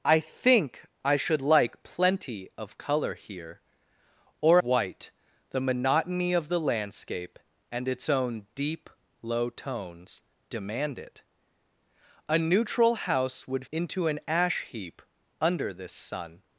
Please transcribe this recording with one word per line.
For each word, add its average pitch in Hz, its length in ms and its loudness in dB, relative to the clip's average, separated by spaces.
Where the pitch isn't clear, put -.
"I 160 160 6
think 208 640 2
I 143 120 4
should 147 240 0
like 139 420 4
plenty 180 720 -2
of - 200 -10
color 143 360 0
here, 85 480 -12
or 165 220 8
white; 120 480 -2
the 131 100 -2
monotony 151 720 0
of 165 160 0
the 170 120 0
landscape 104 760 -4
and 123 160 -4
its 127 220 -2
own 123 460 0
deep, 151 340 -4
low 117 300 -2
tones 90 720 -10
demand 113 500 -4
it. - 260 -14
A 160 100 2
neutral 220 560 2
house 135 520 -2
would 131 240 -2
into 170 380 -2
an 151 180 -2
ash 175 380 0
heap 95 380 -10
under 151 320 0
this 90 200 -8
sun." 87 500 -6